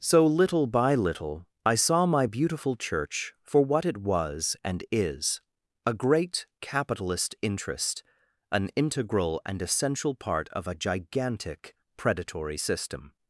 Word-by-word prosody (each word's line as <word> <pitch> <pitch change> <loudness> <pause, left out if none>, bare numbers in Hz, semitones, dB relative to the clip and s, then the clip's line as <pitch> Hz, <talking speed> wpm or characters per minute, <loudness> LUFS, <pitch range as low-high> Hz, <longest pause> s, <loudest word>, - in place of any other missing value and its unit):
So 165 -2 +8
little 165 0 +4
by 125 +3 +4
little 80 - -2 0.2
I 110 +1 +5
saw 165 +10 +6
my 145 -6 +4
beautiful 135 +2 -1
church - - -3
for 145 - +4
what 145 +4 +3
it 170 -8 -1
was 80 -6 0
and 90 -3 -4
is: - - 0 0.5
a 115 - +3
great 155 +10 +2 0.2
capitalist 110 -11 -1
interest, 100 -2 -2 0.5
an 95 -1 +1
integral 110 - 0
and 95 -1 -6
essential 140 - +1
part - - -3
of - - -7
a - - -5
gigantic 100 - -4 0.2
predatory 75 -1 -3
system. - - -3
120 Hz, 130 wpm, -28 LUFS, 95-145 Hz, 0.5 s, So